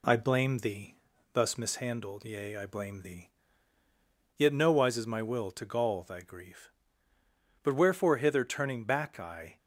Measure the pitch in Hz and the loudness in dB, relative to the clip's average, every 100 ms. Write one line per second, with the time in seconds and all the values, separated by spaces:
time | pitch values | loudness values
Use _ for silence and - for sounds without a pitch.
0 | - 117 131 127 131 127 107 101 101 _ | 4 2 4 2 2 -2 -4 -6 -14 _
1 | _ _ _ 123 113 - 113 - 123 117 | _ _ _ 0 0 0 -6 -6 -6 -6
2 | 104 104 110 104 101 104 101 104 101 101 | -8 -12 -10 -10 -8 -10 -8 -8 -8 -10
3 | 90 87 87 _ _ _ _ _ _ _ | -14 -16 -18 _ _ _ _ _ _ _
4 | _ _ _ _ 147 143 160 151 127 117 | _ _ _ _ 2 6 4 6 4 2
5 | 113 110 110 123 98 - 107 117 117 95 | -4 -4 -4 -4 -6 -8 -6 0 0 -2
6 | 87 90 87 90 90 90 - _ _ _ | -8 -14 -14 -16 -16 -20 -20 _ _ _
7 | _ _ _ _ _ _ 147 135 185 185 | _ _ _ _ _ _ -2 4 4 4
8 | 180 135 147 139 123 - 139 123 110 139 | 4 4 4 2 0 -2 -4 -4 -2 -2
9 | 151 - 85 85 82 - | -2 -10 -12 -12 -14 -18